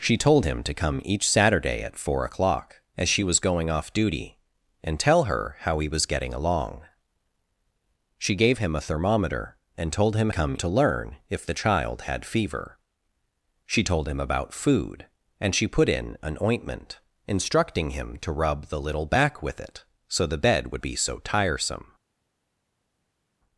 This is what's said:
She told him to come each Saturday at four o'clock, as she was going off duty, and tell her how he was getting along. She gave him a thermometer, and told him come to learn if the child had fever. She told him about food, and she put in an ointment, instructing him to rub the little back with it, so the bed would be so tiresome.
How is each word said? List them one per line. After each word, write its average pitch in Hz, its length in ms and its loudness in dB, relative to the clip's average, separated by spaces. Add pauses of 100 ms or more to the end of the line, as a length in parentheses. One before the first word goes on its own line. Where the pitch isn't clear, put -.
She - 160 2
told 143 300 6
him 62 180 -2
to 76 100 -6
come 76 300 -2
each - 260 -2
Saturday 76 540 4
at - 140 -10
four 67 260 -2
o'clock, 85 560 -2 (180)
as 90 120 0
she 104 160 2
was 87 160 2
going 87 280 2
off 78 240 -2
duty, 82 440 0 (440)
and 80 160 -2
tell 156 280 6
her 57 340 -4
how 80 200 0
he 76 100 0
was 76 160 -2
getting 64 280 -4
along. 69 500 -2 (1300)
She 101 200 0
gave 113 220 4
him 85 180 0
a 69 40 -2
thermometer, 80 760 0 (200)
and 80 140 -2
told 104 240 2
him 110 140 2
come 78 280 0
to 90 120 -4
learn 76 480 0 (140)
if - 160 -6
the 78 80 -4
child 69 480 0
had 64 240 -6
fever. - 500 -2 (880)
She - 180 0
told 82 240 2
him 69 140 -4
about 67 320 -2
food, 82 540 0 (340)
and 95 140 0
she 113 120 2
put - 220 4
in 62 320 -2
an 78 180 -4
ointment, - 600 -4 (280)
instructing 98 640 0
him 60 280 -8
to - 140 -6
rub 73 340 0
the 73 160 -6
little 76 240 -2
back 139 340 2
with 71 180 -6
it, - 260 -16 (220)
so 90 200 0
the 78 100 -2
bed 76 340 2
would 67 120 -6
be 67 120 -6
so - 260 -6
tiresome. 87 680 -2 (1700)